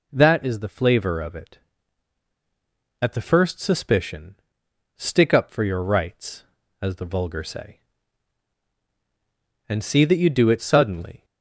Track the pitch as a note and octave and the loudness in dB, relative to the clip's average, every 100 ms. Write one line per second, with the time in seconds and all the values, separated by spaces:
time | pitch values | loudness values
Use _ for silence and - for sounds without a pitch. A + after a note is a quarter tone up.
0 | _ C3 D3+ E3 C3+ A2 G#2 - B2+ A#2+ | _ 4 4 4 -2 -6 -8 0 2 2
1 | F#2 E2 E2 E2+ - - _ _ _ _ | 0 -4 -6 -12 -18 -20 _ _ _ _
2 | _ _ _ _ _ _ _ _ _ _ | _ _ _ _ _ _ _ _ _ _
3 | A#2+ - - E3+ F3+ - - F3+ - G2 | -4 -4 2 2 2 -2 -4 -4 0 0
4 | - D#2 D#2 - _ _ _ _ _ _ | 0 -14 -16 -20 _ _ _ _ _ _
5 | - - E3+ C3+ - - G#2 F#2 F2+ G2+ | -2 2 4 2 0 -4 -2 -2 0 -2
6 | E2+ _ - - _ _ _ _ G2 F2+ | -2 _ -20 -20 _ _ _ _ -8 -6
7 | F2 F#2 F2+ D#2+ D#2 - - _ _ _ | -6 -4 -4 -6 -10 -12 -14 _ _ _
8 | _ _ _ _ _ _ _ _ _ _ | _ _ _ _ _ _ _ _ _ _
9 | _ _ _ _ _ _ _ G#2+ - C#3+ | _ _ _ _ _ _ _ -8 0 2
10 | D3+ F3+ F3 B2+ A2+ A#2 - D3 B2 F2 | 4 2 2 4 2 2 2 2 2 -4
11 | D#2+ - _ _ | -12 -18 _ _